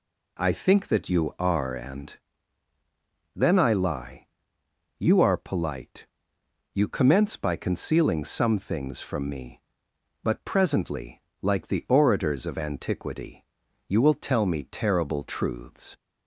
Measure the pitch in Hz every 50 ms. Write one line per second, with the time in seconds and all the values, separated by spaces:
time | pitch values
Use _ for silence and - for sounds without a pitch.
0 | _ _ _ _ _ _ _ - 87 92 90 - - - 202 202 - - 120 98
1 | - - 90 85 80 73 - - 90 90 87 78 67 65 64 62 58 65 69 69
2 | 69 - - _ _ _ _ _ _ _ _ _ _ _ _ _ _ _ _ _
3 | _ _ _ _ _ _ _ 90 117 156 190 196 151 120 107 98 92 90 76 65
4 | 64 65 - - _ _ _ _ _ _ _ _ _ _ _ _ _ _ _ _
5 | 95 135 196 196 139 104 92 - _ - 95 87 82 78 71 65 57 _ _ -
6 | - _ _ _ _ _ _ _ _ _ _ _ _ _ _ 98 104 92 - -
7 | 135 127 160 202 214 202 - - - 95 87 - - 95 90 - - - 160 165
8 | 160 117 85 78 76 - - - 135 113 110 98 - - 87 73 67 65 64 -
9 | - - - 73 71 71 69 67 64 62 - _ _ _ _ _ _ _ _ _
10 | _ _ _ _ - 110 117 - _ - - 196 190 165 - 107 82 - 73 64
11 | 58 57 - _ _ _ _ _ - 101 101 92 - _ 104 85 - - 127 143
12 | 151 131 104 82 - 78 73 65 64 82 71 80 78 76 73 71 - - 104 -
13 | - 76 65 64 62 53 - - _ _ _ _ _ _ _ _ _ _ 95 110
14 | 127 151 147 _ - - 135 117 104 92 87 76 69 _ - - 113 107 95 87
15 | 82 71 78 73 69 - - - - 76 62 60 60 60 _ - - - - _
16 | _ _ _ _ _